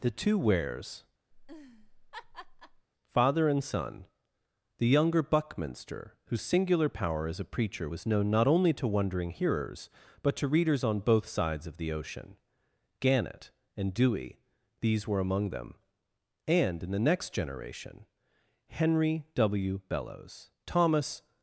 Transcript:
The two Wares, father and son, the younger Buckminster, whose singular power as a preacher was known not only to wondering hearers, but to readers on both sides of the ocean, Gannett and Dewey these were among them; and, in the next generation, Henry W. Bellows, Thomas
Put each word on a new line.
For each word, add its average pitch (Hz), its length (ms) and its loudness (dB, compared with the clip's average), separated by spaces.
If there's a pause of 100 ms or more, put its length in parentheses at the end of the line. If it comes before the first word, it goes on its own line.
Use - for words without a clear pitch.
The 123 100 0
two 208 280 0
Wares, 80 640 0 (2000)
father 139 400 4
and 143 160 2
son, 55 420 -6 (720)
the 120 100 2
younger 160 340 4
Buckminster, - 1040 -4
whose 117 160 -4
singular 175 480 2
power 80 360 -2
as 82 140 -4
a 92 60 -4
preacher 98 440 -4
was 82 200 -6
known 104 240 2
not 113 180 4
only 170 240 4
to 139 160 -2
wondering 92 420 0
hearers, 82 600 -4 (320)
but 143 140 0
to 143 120 -2
readers 156 360 2
on 107 160 2
both 110 260 4
sides 80 400 -2
of 80 120 -10
the 80 140 -2
ocean, - 460 -8 (600)
Gannett 131 500 0 (260)
and 98 160 -2
Dewey 95 460 0 (440)
these 110 260 0
were 101 120 0
among 95 300 0
them; 60 240 -8 (720)
and, 104 380 0
in 87 80 -4
the 98 80 0
next 151 340 0
generation, 64 720 -6 (640)
Henry 160 680 0
W. 98 540 0
Bellows, 57 640 -8 (140)
Thomas 160 580 0 (200)